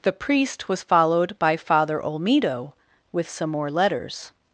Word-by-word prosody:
The 190 - +3
priest 275 -3 -1
was 190 -1 -2
followed 170 +3 +3
by 160 -1 +3
Father 155 -2 +1
Olmedo, 155 - -1 0.4
with 170 -2 -4
some 160 -2 -5
more 150 -1 -4
letters. 180 +7 -2
165 Hz, 145 wpm, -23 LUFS, 155-190 Hz, 0.4 s, The